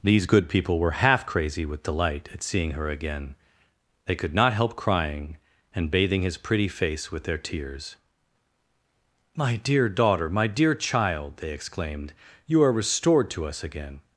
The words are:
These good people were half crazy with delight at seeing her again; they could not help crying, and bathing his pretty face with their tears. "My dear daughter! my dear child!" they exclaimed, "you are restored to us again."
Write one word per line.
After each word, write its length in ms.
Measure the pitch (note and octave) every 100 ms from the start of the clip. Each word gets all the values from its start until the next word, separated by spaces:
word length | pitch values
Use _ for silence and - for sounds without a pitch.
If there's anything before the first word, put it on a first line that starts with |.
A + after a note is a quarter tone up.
These 220 | G2+ G#2+
good 240 | F2+ G#2+ E2
people 320 | G2 F2 E2
were 120 | E2+
half 340 | D#2+ C3 C3
crazy 400 | - F2 D#2 E2
with 180 | D#2 D2+
delight 460 | - D#2 E2+ D2 -
at 100 | D#2+
seeing 280 | - G2 D#2+
her 180 | D2 D2+
again; 460 | D2+ D#2+ D2 C#2 C#2 _ _ _ _ _ _
they 100 | -
could 180 | F#2 E2
not 200 | F#2+ B2
help 220 | G#2+ A#2
crying, 640 | - - F2+ D#2 D2 D2 D#2 _ _ _
and 160 | F#2 D#2+
bathing 320 | F#2 F#2+ F#2+
his 140 | F#2 E2+
pretty 320 | - A2 G2+
face 420 | - E2+ D2+ -
with 140 | D#2+
their 120 | - D#2+
tears. 600 | - E2 C2+ C#2+ - - _ _ _ _ _ _ _ _ _ _ _ _ _
"My 220 | - C3+ A2+
dear 320 | - C#3+ A#2
daughter! 400 | F#2+ A2 F#2 D#2+
my 180 | G2+ A2
dear 260 | G#2 D#3
child!" 640 | D3+ - B2 G2+ D#2 D2 C#2+
they 140 | D#2+
exclaimed, 640 | D2 - - D#2+ D2 D2 - - - -
"you 160 | D#3
are 100 | C#3
restored 580 | A2+ G2+ - E3 D#3+ G#2
to 140 | - D2+
us 180 | -
again." 380 | E2 D#2 C#2+ C#2+ _